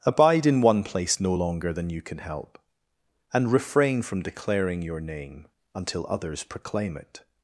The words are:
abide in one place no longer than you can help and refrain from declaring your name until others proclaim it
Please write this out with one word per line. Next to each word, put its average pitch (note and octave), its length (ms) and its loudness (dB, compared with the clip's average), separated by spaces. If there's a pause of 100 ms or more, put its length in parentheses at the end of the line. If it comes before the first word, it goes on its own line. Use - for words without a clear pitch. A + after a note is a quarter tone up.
abide D3+ 440 6
in C3+ 140 4
one A2 220 6
place - 360 -2
no F#2 140 2
longer E2+ 420 -2
than E2+ 160 -4
you E2 120 -6
can - 180 -12
help D2+ 380 -12 (760)
and B2 180 2
refrain C3 500 2
from F#2+ 200 -4
declaring F#2+ 600 -2
your E2 200 -6
name D2+ 460 -10 (280)
until F2+ 320 -6
others F2+ 360 -6
proclaim G#2 520 -6
it - 260 -16 (220)